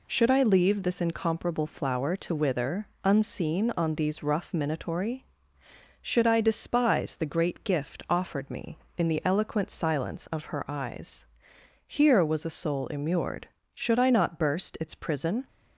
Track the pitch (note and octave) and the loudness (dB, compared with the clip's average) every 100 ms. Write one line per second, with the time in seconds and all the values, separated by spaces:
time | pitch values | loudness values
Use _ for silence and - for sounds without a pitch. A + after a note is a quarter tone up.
0 | _ - A#3 C4+ B3 F#3+ F3+ G#3 F#3 - | _ 0 4 4 6 6 4 2 -2 -2
1 | E3+ - E3+ E3 F3 D#3+ D3+ - C#3 B2+ | -2 0 -2 -2 -2 -2 -4 -2 -2 0
2 | C#3 F#3+ - D#3 D3 B2+ B2 F#3 G#3 _ | -2 -4 -4 0 0 0 -2 -4 -8 _
3 | F#3+ G#3 G#3 - D#3 E3+ A#3 - D#3+ D#3 | 2 2 2 -2 0 0 0 0 -2 0
4 | D3+ D3+ D3 D3+ - E3 D3 D#3+ - E3 | -2 -2 -2 -2 -2 -2 -2 -4 -4 -4
5 | G#3 B3+ _ _ _ _ - - - _ | -4 -6 _ _ _ _ -20 -20 -20 _
6 | - B3 A3+ A3+ A3 A3 - A#3+ A#3+ C#3+ | 0 2 4 4 2 0 -2 2 2 0
7 | - - D3+ E3 F3 - - E3+ C#3+ - | -2 -4 -2 0 0 -2 -2 -2 -2 -14
8 | - F3 F3+ C#3+ C3+ - - - _ - | -2 -2 0 -6 -6 -10 -10 -14 _ -2
9 | E3 D#3+ F3+ G3 G#3+ G#3+ F#3+ - D#3+ D3+ | 0 2 2 0 0 -2 -2 -2 0 0
10 | G2 D3+ - D#3 - D3+ - C#3+ B2+ - | -2 -6 -6 -8 -6 -8 -6 -6 -6 -8
11 | E3 - - _ _ - - _ _ - | -12 -14 -18 _ _ -20 -20 _ _ 2
12 | D4+ A#3 D3+ D#3 E3 - D3+ C#3 C3+ C#3+ | 6 6 4 0 -2 -4 -4 -4 -4 -4
13 | D3 F3 A2+ G#1+ - _ _ - - A#3 | 0 0 -2 -6 -12 _ _ -8 0 2
14 | B3+ A#3+ E3+ - D3+ D#3+ - - D#3+ - | 4 4 2 0 0 0 -4 -6 -8 -6
15 | - C#3+ D#3+ A3 C4+ _ _ | -4 -2 0 -2 -6 _ _